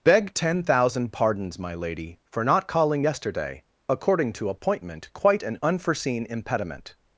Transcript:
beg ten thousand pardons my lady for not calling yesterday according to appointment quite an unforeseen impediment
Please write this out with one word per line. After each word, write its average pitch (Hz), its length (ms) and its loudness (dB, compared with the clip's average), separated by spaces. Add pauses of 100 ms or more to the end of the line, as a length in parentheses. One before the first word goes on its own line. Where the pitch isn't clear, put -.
beg 190 300 6
ten 170 300 0
thousand 127 500 2
pardons 101 460 0
my 87 160 -6
lady 85 440 -6 (120)
for 113 120 -2
not 156 240 2
calling 151 380 2
yesterday 82 600 -4 (240)
according 143 420 2
to 104 180 -4
appointment 87 640 -4
quite 202 300 4
an - 180 -6
unforeseen 147 680 0
impediment 107 680 -6 (220)